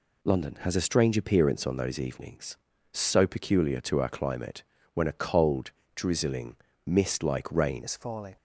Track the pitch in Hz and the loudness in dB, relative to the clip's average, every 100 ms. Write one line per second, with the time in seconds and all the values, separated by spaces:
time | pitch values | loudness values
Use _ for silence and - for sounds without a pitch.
0 | _ _ - 95 71 - 90 87 - 127 | _ _ 2 2 0 -6 -2 0 2 4
1 | 113 110 - 98 73 57 65 65 64 65 | 4 2 2 4 4 2 -4 -4 -6 -6
2 | 64 - 64 64 - - _ _ _ - | -8 -10 -18 -16 -16 -18 _ _ _ -8
3 | - 101 95 - - 95 76 64 - 71 | 2 4 4 0 2 2 2 -2 -2 0
4 | 64 - 69 64 57 - _ _ _ - | 0 -4 -4 -4 -8 -14 _ _ _ -2
5 | 78 - - 90 78 69 - _ _ - | -2 -2 0 4 4 2 -6 _ _ -6
6 | 92 82 76 65 60 - _ _ - 92 | -2 -2 -2 -4 -8 -16 _ _ 2 2
7 | 95 - 78 65 - 80 73 64 - - | 2 -2 -2 -2 -2 0 0 -2 -10 -10
8 | 123 110 101 98 | -10 -10 -12 -16